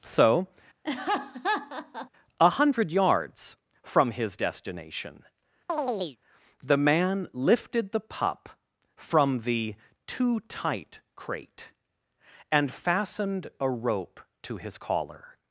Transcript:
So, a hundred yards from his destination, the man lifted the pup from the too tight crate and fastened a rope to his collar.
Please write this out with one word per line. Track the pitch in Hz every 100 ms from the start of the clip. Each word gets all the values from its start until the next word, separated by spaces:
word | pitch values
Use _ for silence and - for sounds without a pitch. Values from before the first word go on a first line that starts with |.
So, | - - 117 135 185 _ - _ - 254 - - - 254 370 415 - 277 294 226 254 _ _ _
a | 175
hundred | - 294 254 180
yards | 175 190 98 73 - - - _ _
from | - 170 127
his | 113 110
destination, | - 95 - - 87 80 - - 73 - _ _ _ - 320 254 214 170 123 _ _ _ _
the | 127 143
man | 147 156 185 196 180
lifted | 127 139 233 - 233 196
the | 214
pup | _ - 98 - - - _ _ _
from | _ - 160 139 127
the | 113 117 110 104 _ _ -
too | - 247 226
tight | _ - 165 110 76 - _
crate | - - 87 - - - _ _ _ _ _ _ - -
and | 151 143
fastened | - - 180 208 - 196 190 - _
a | 135
rope | 120 120 104 85 - - _
to | - 107
his | 101
collar. | - - 87 73 78 - _ _